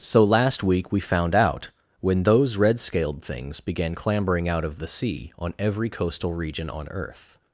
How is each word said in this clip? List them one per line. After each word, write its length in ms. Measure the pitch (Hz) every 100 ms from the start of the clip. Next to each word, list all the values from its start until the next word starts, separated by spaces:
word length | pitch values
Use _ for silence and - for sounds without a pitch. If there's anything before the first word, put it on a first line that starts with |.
So 200 | - 117
last 400 | 104 110 131 -
week 280 | 95 90 -
we 80 | 101
found 360 | - 90 85
out, 340 | 98 98 71 - _ _ _
when 240 | 92 92
those 340 | 92 113 139 98
red 220 | 104 120
scaled 440 | - 90 78 71
things 360 | - 64 67 -
began 340 | - 90 82
clambering 560 | 85 110 104 95 87 87
out 160 | 85
of 160 | 78 76
the 80 | 80
sea 460 | - 123 69 64 -
on 160 | 87 -
every 300 | 104 101 113
coastal 420 | - 87 - 90
region 380 | 85 80 76 80
on 180 | 76 73
Earth. 500 | 95 - - - _ _